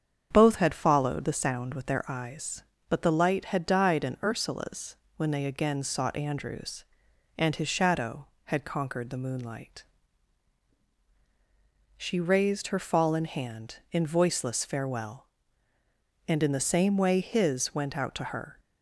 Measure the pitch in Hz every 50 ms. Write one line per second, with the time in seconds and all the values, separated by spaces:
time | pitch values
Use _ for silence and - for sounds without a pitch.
0 | _ _ _ _ _ _ - 208 220 226 220 - 185 156 - - - 165 147 143
1 | 131 127 143 156 139 160 151 - - 143 127 123 123 127 139 135 127 - 139 127
2 | - - 139 123 123 120 135 156 - - - - - _ _ _ _ _ 165 -
3 | - 175 156 156 170 180 196 190 - - - 185 165 - 190 190 196 185 165 147
4 | - 131 - - - 208 233 - - - 135 - - - - - - - - _
5 | _ _ _ - 160 156 147 143 139 139 135 - 156 151 143 139 139 - - -
6 | 131 123 - - 147 147 147 143 - - - - - - - - - _ _ _
7 | _ _ _ _ _ _ _ - 160 160 151 - 156 - - - 190 180 175 156
8 | 120 113 - 147 139 _ _ _ _ - 160 147 - - - 151 139 131 - 127
9 | 117 135 131 127 131 131 131 131 123 117 113 113 123 _ _ - - _ _ _
10 | _ _ _ _ _ _ _ _ _ _ _ _ _ _ _ _ _ _ _ _
11 | _ _ _ _ _ _ _ _ _ _ _ _ _ _ _ _ _ _ _ _
12 | - - - 175 170 170 190 196 196 202 202 202 - - - 185 - - - 165
13 | 160 160 156 160 160 156 - 156 127 120 110 113 113 - - - _ _ - 170
14 | 165 147 160 170 180 175 - - - 123 113 - - - - 139 135 135 127 117
15 | 110 107 113 135 _ _ _ _ _ _ _ _ _ _ _ _ _ _ _ _
16 | _ _ _ _ _ - 165 151 156 143 139 135 - - - 170 185 202 202 196
17 | 190 185 185 190 185 - - 233 196 156 131 127 - - - 151 143 139 - 147
18 | 131 123 - - 135 - - 120 123 151 - _ _ _ _ _